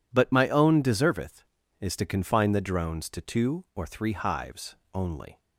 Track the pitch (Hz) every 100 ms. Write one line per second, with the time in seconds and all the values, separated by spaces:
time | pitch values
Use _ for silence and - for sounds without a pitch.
0 | _ 123 127 127 131 143 156 156 131 104
1 | 156 123 - - _ _ _ _ 95 -
2 | 101 98 90 113 104 101 92 90 82 80
3 | - - - 117 120 170 - - 82 -
4 | 110 101 101 85 64 - - - _ 95
5 | 90 76 - - _